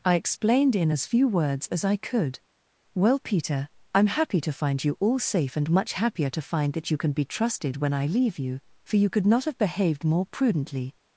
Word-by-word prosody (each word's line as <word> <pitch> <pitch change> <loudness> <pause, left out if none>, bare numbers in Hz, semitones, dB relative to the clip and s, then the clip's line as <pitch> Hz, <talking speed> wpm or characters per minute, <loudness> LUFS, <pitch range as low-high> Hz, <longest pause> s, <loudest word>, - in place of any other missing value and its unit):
I 180 -1 +4
explained 240 +9 +2
in 170 -5 +2
as 150 -3 0
few 245 +3 +3
words 150 - 0
as 175 - -3
I 200 +1 +2
could. 195 - -3 0.5
"Well, 220 +9 +3
Peter, 150 - -2 0.3
I'm 200 +2 +6
happy 250 - +1
to 150 0 -3
find 140 -1 -2
you 145 -1 0
all 225 +6 +2
safe, 160 - -1
and 150 +1 -1
much 185 +4 +2
happier 185 -8 -1
to 155 - -4
find 145 -1 -2
that 165 +1 -5
you 155 - +2
can 145 0 -1
be 145 0 -1
trusted 150 - -2
when 145 0 -1
I 140 0 -1
leave 230 - +1
you, 130 -2 -5 0.2
for 215 - 0
you 205 0 +4
could 205 0 0
not 235 +5 +4
have 310 -5 -4
behaved 175 -7 0
more 165 +4 +1
prudently. 145 - -2
170 Hz, 215 wpm, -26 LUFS, 145-215 Hz, 0.5 s, I'm